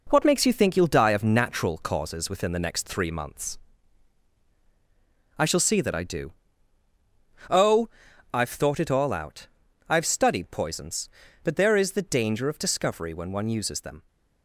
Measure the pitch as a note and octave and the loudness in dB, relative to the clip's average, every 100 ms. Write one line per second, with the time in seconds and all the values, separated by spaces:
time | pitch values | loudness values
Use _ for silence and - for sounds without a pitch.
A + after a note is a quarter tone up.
0 | - C#4+ D4+ C#4+ C4 A#3 G3+ F#3 F3 C#3+ | 4 4 4 4 2 4 2 4 4 6
1 | A2 G#2 A2 A2+ A#2+ - F#2+ D#2+ - E2+ | 4 4 4 2 2 -2 -4 -4 -4 -4
2 | D#2 E2 - F#2+ F#2 F2 E2+ - - - | -4 -8 -8 -4 -4 -2 -4 -6 -6 -4
3 | E2+ E2 D2 - - - - _ _ _ | -2 -4 -8 -10 -12 -12 -18 _ _ _
4 | _ _ _ _ _ _ _ _ _ _ | _ _ _ _ _ _ _ _ _ _
5 | _ _ _ - D#3 F3 - G#3+ A#2+ E2 | _ _ _ -2 0 2 2 2 0 -4
6 | F2+ E2 C#2 - _ _ _ _ _ _ | -4 -8 -10 -14 _ _ _ _ _ _
7 | _ _ _ _ - F3+ G#3+ A3 A3+ _ | _ _ _ _ 0 4 6 4 0 _
8 | - - _ B2 A#2+ - D3 C#3+ E3+ C3+ | -20 -20 _ -2 -2 0 0 0 0 0
9 | C#3+ F2+ D2+ - - _ _ _ - E3 | 0 -2 -6 -16 -20 _ _ _ -2 0
10 | D#3+ - B3+ A#2+ E2 - E2 E2 D2 - | 0 2 2 2 -6 -6 -4 -6 -10 -10
11 | - - - _ - D3+ G3+ G#3 F#3+ G#3 | -10 -18 -20 _ -4 0 2 2 0 -4
12 | F3 C3+ A2 A2 C3+ D3+ F3+ - D3+ - | -2 0 0 -2 -4 -4 -4 -2 -4 -4
13 | E2 D#2+ E2+ G2 G#2+ A2 G2 C#2 - D#2 | -8 -6 -6 -4 -2 -4 -4 -8 -12 -16
14 | _ _ _ _ | _ _ _ _